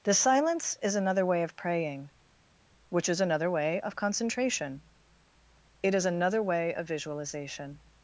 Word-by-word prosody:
The 200 -1 +4
Silence 295 - +4
is 205 -1 +1
another 190 -1 +2
way 175 -2 +2
of 165 - -6
praying, 155 -5 -3 0.8
which 175 0 +1
is 175 +2 +1
another 170 -1 +2
way 160 +3 0
of 210 -1 -7
concentration. 205 - -1 1.0
It 195 0 +3
is 190 -1 +3
another 180 +4 +2
way 170 -4 0
of 165 +1 -6
visualization. 145 -2 -7
175 Hz, 140 wpm, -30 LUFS, 155-200 Hz, 1.0 s, The